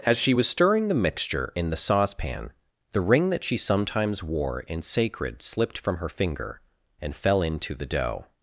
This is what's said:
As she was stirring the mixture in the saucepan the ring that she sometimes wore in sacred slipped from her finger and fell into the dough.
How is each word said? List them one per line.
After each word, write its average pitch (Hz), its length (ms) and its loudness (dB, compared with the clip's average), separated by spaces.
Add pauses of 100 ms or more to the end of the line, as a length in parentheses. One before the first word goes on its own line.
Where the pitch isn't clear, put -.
As 117 140 2
she - 160 2
was 123 160 4
stirring 214 400 4
the 202 80 0
mixture 78 600 0
in 85 160 0
the 82 60 -2
saucepan 98 760 0 (380)
the 104 100 0
ring 131 280 4
that 185 140 -2
she - 140 -2
sometimes 104 680 0
wore 73 380 -2
in 82 200 -6
sacred 87 600 -2
slipped - 340 -2
from 92 200 -2
her 82 120 -6
finger 78 520 -4 (400)
and 73 140 -6
fell 98 280 2
into 80 320 -2
the 69 100 -8
dough. 60 400 -4 (180)